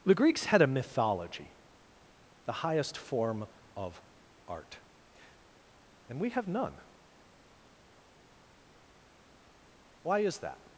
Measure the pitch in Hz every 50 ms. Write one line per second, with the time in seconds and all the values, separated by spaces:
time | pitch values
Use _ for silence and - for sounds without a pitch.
0 | _ 185 190 175 262 320 320 - - - - 196 156 131 131 135 123 - - 131
1 | 113 110 101 90 85 82 - 76 73 71 - - - - - - - - - -
2 | - - - - - - - - - - 113 - - 160 160 156 139 - - -
3 | - - 139 120 113 113 110 107 107 - - - - - - 101 98 90 85 -
4 | - - - - - - - - - - 87 80 - - - - - - - -
5 | - - - - - - - - - - - - - - - - - - - -
6 | - - 120 139 196 240 233 262 220 190 170 247 262 73 67 - - - - -
7 | - - - - - - - - - - - - - - - - - - - -
8 | - - - - - - - - - - - - - - - - - - - -
9 | - - - - - - - - - - - - - - - - - - - -
10 | - 160 190 208 208 190 - - - 76 65 - - - -